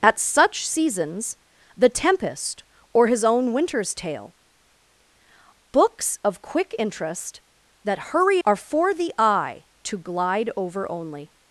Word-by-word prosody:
At 220 Hz, +1 st, +7 dB
such 365 Hz, +7 st, +4 dB
seasons 215 Hz, -, -2 dB, 0.4 s
The 250 Hz, -, +7 dB
Tempest, 365 Hz, +10 st, -1 dB, 0.3 s
or 235 Hz, 0 st, +7 dB
his 240 Hz, -1 st, +1 dB
own 235 Hz, +2 st, +3 dB
Winter's 270 Hz, -, -1 dB
Tale. -, -, -9 dB, 1.4 s
Books 445 Hz, -, +3 dB
of 205 Hz, -1 st, -1 dB
quick 330 Hz, -1 st, -3 dB
interest, 180 Hz, -7 st, -6 dB, 0.4 s
that 200 Hz, -2 st, -2 dB
hurry 365 Hz, +3 st, +2 dB
are 205 Hz, -, +4 dB
for 330 Hz, -, 0 dB
the 350 Hz, -1 st, -4 dB
eye 215 Hz, -3 st, +2 dB, 0.2 s
to 210 Hz, -, -5 dB
glide 180 Hz, +5 st, -2 dB
over 195 Hz, 0 st, -5 dB
only.' 155 Hz, -3 st, -10 dB
225 Hz, 125 wpm, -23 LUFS, 190-315 Hz, 1.4 s, At